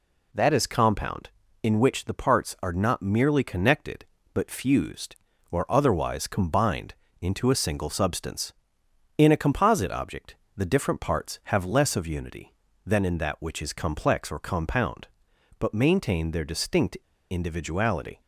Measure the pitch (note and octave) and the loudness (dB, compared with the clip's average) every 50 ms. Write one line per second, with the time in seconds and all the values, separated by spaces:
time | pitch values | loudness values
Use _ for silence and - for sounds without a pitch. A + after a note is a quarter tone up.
0 | _ _ _ _ _ _ _ - A2+ D3 D3+ A#2+ - - - - A2+ A2 G#2+ - | _ _ _ _ _ _ _ 2 2 4 4 2 0 0 2 4 4 4 4 2
1 | D2+ - - - - - _ _ _ _ _ _ - A2+ G#2+ G#2+ B2 C3 - - | -4 -6 -8 -10 -14 -20 _ _ _ _ _ _ 0 2 4 6 4 4 2 0
2 | - - F#2+ - - C#3 B2 G#2+ - - - _ - F#2 E2+ F2+ G2+ A2+ B2+ - | -8 -8 -10 -4 2 4 4 4 2 -2 -10 _ -6 -4 -2 0 0 0 0 -2
3 | - G2 G#2 A2+ C3 D3+ D3 C#3+ A#2+ - - F2+ F2+ A#2+ D3+ - _ - - - | 0 0 2 4 4 4 2 2 0 0 -2 2 4 4 4 2 _ -12 -12 -12
4 | - _ _ _ _ _ _ - - - - - - B2+ C#3+ A2+ D2+ G#1 - - | -14 _ _ _ _ _ _ -4 -4 -4 -8 -4 0 2 2 2 2 0 -8 -12
5 | - - - _ _ _ _ _ _ _ - F2 - - - C3+ C#3+ C3+ G2 D#2+ | -14 -14 -14 _ _ _ _ _ _ _ -4 -4 -2 2 2 4 4 4 2 2
6 | C2 B1+ B1 D#2 - - - - F#2 D#2+ D#2 G2 A2+ G#2+ D#2 A#1+ G1+ - - _ | 0 -2 -4 -6 -8 -4 -2 -2 -2 2 2 2 2 2 0 -2 -6 -12 -18 _
7 | _ _ _ _ - F2+ F#2+ - - B2 C3 - - F2+ D#2 C#3 - F2 - - | _ _ _ _ -4 -4 -2 0 2 2 2 2 0 -4 -4 -4 -6 -6 -2 0
8 | G2+ F#2 E2 - - D2 - - - - _ _ _ _ _ _ _ _ _ _ | 0 0 0 -6 -10 -10 -8 -8 -10 -10 _ _ _ _ _ _ _ _ _ _
9 | _ _ _ - D3+ D#3 D#3 - - D3+ C3+ - F#3+ G#3+ A3+ D3 G2 A#1 G#1+ B1+ | _ _ _ 6 6 6 6 6 2 -2 0 2 4 4 4 2 0 -4 -4 -6
10 | C2 - - C2+ _ - - _ _ _ _ G2+ G2 E2+ B2 C#3+ - - - - | -6 -8 -10 -12 _ -14 -20 _ _ _ _ -6 -2 0 0 0 0 -2 -4 -4
11 | - - D#2+ D2+ - - - - _ - - G2+ F2+ F#2 G#2+ C3+ D3 - - G#2+ | -2 -2 -2 -2 -2 -6 -14 -14 _ -2 -2 0 0 2 2 2 2 2 0 -4
12 | E2 E2 D#2 C#2+ B1+ B1+ - - - - _ _ _ _ _ _ _ F#2 G#2+ G#2 | -4 -4 -6 -6 -6 -10 -14 -16 -18 -18 _ _ _ _ _ _ _ 0 0 2
13 | G2 F2+ F2 E2 D#2 D2+ - _ D2+ D#2+ - - D#2 C#2+ - - - E2 D2+ - | 2 2 0 0 -2 -4 -4 _ -8 -8 -8 -6 -8 -8 -8 -4 -4 -4 -4 0
14 | - C#3+ A2 - - - D#2 D2 - - G2 F2 D#2+ - - B2+ A2+ C#2 A1 - | 0 0 0 0 -2 -10 -10 -10 -6 -4 -4 -4 -4 -2 0 0 -2 -2 -4 -10
15 | - _ _ _ _ _ _ _ _ _ - _ - A2 - G#2 B2+ D#3 F#3 G3 | -18 _ _ _ _ _ _ _ _ _ -8 _ -4 -4 0 2 2 4 2 2
16 | - - F#2+ E2 D#2+ D#2+ D#2 E2+ D#2 D2 D#2+ - - - - F3+ A#2+ E2+ - - | 2 0 -2 0 -2 -2 -2 -4 -4 -4 -6 -6 -6 0 0 0 0 0 -4 -10
17 | _ _ _ _ _ _ F#2 F2 E2+ E2+ D#2 F2 D2 - D#2+ F#2 A2 A#2 F#2+ D2 | _ _ _ _ _ _ -6 -4 -4 -4 -6 -6 -6 -4 -2 0 0 0 0 -2
18 | A#1 A1+ G1+ _ _ | -6 -10 -14 _ _